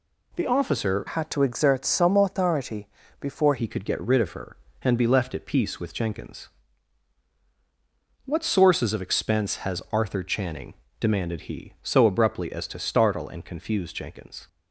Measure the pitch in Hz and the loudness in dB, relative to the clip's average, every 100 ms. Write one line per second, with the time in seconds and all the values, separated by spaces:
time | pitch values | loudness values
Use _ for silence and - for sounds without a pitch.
0 | _ _ _ - - 262 - 131 98 95 | _ _ _ -6 0 0 0 0 0 -2
1 | - - 156 147 135 123 147 131 - - | -2 -6 -4 0 0 2 2 2 -2 2
2 | 175 202 202 - 180 156 - 107 101 _ | 2 4 2 0 0 0 -4 -8 -10 _
3 | - _ 143 - 147 123 117 107 101 - | -20 _ -8 2 2 2 -2 -4 -4 -4
4 | 101 131 92 - 60 - - _ 131 120 | 2 2 2 -4 -14 -16 -20 _ 0 2
5 | 117 131 123 82 - 143 101 - 85 - | 4 4 2 -6 -2 0 0 -4 -10 -4
6 | 113 - - - - _ _ _ _ _ | -4 -4 -10 -16 -20 _ _ _ _ _
7 | _ _ _ _ _ _ _ _ _ _ | _ _ _ _ _ _ _ _ _ _
8 | _ _ - 311 - - 190 165 107 98 | _ _ -4 -2 2 6 6 6 0 0
9 | 92 - - 107 101 - 98 90 - 107 | -2 -4 0 0 0 -4 -4 -4 -2 0
10 | 107 98 87 - 92 76 58 - _ _ | 0 -2 -4 -4 -4 -6 -10 -16 _ _
11 | 110 104 85 85 - 73 - - - 143 | 0 2 0 -4 -6 -8 -10 -16 2 6
12 | 110 95 110 - 85 82 - - - 127 | 6 6 0 0 -6 -6 -8 -8 -2 2
13 | 110 92 76 85 - 82 - 107 85 - | 2 0 -6 -10 -10 -10 -4 -4 -4 -8
14 | 73 - - - - _ _ | -10 -12 -18 -18 -20 _ _